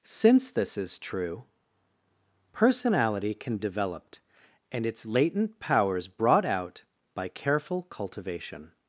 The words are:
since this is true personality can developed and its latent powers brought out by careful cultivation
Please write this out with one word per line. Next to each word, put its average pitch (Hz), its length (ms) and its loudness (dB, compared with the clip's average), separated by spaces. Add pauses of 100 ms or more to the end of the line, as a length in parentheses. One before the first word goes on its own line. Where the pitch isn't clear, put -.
since 254 460 4
this - 300 -2
is 92 180 -6
true 92 460 -6 (1080)
personality 117 840 2
can 117 220 -4
developed 95 640 -4 (520)
and 117 140 -4
its 113 220 -6
latent 165 520 0
powers 98 480 2
brought 127 380 2
out 92 380 -4 (320)
by 92 120 -6
careful 151 580 -4
cultivation 87 880 -10 (160)